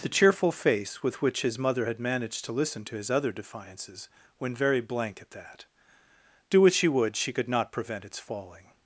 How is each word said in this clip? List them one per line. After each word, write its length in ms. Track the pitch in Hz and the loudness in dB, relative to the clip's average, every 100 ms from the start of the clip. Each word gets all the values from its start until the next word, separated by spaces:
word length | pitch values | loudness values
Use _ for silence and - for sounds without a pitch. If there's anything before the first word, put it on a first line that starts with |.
The 80 | 143 | -2
cheerful 420 | - 196 185 175 | 6 6 6 0
face 520 | - 156 107 101 - | 2 2 2 -2 -4
with 180 | 131 - | -4 0
which 220 | 135 - | 0 2
his 160 | 123 117 | -4 0
mother 260 | 131 127 | -2 0
had 140 | 113 113 | -2 -4
managed 440 | 123 127 113 - | -4 -4 -4 -8
to 60 | - | -6
listen 320 | 120 151 127 | -2 -2 -4
to 100 | 104 | -10
his 160 | 110 104 | -8 -2
other 200 | 131 139 | 0 0
defiances 760 | 104 101 113 92 95 - 92 - _ _ _ | -6 -12 -14 -14 -16 -16 -16 -18 _ _ _
went 180 | 127 120 | -8 0
very 240 | 139 131 | 2 2
blank 400 | 110 120 110 95 | 0 -4 -4 -8
at 80 | - | -16
that; 340 | 101 87 - - _ _ _ _ _ _ _ _ | -18 -18 -20 -20 _ _ _ _ _ _ _ _
do 100 | 190 | 8
what 140 | 190 | 8
she 140 | 175 170 | 6 2
would 280 | 135 110 | 4 2
she 160 | 104 - | 0 -4
could 160 | 123 120 | -4 0
not 240 | 123 107 | 0 -2
prevent 320 | - 113 104 | -6 -6 -8
its 140 | 95 - | -10 -16
falling. 540 | - 104 92 90 92 _ | -10 -10 -10 -20 -20 _